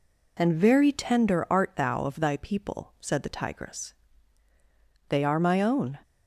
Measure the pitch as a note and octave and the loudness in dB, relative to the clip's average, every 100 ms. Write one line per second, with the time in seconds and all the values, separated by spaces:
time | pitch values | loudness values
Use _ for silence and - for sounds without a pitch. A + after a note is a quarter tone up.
0 | _ _ _ - E3+ D#3+ G#3 C4+ C#4+ - | _ _ _ 0 0 4 4 6 4 2
1 | - A#3+ A3 F3 - F#3 F#3+ - C3 A#2+ | -2 2 2 0 0 0 0 -2 -2 -2
2 | C#3 D3 D#3 C#3+ - G3+ - - - _ | -4 -2 -2 -2 -4 -6 -6 -10 -12 _
3 | - D3 - - G2 - - - - _ | -4 -4 -4 -8 -8 -8 -14 -14 -16 _
4 | _ _ _ _ _ _ _ _ _ _ | _ _ _ _ _ _ _ _ _ _
5 | _ C#3+ C#3+ D#3 F3 F#3 G#3 C#4 C3 C#3+ | _ 0 0 0 2 2 0 -2 -4 -8
6 | _ _ | _ _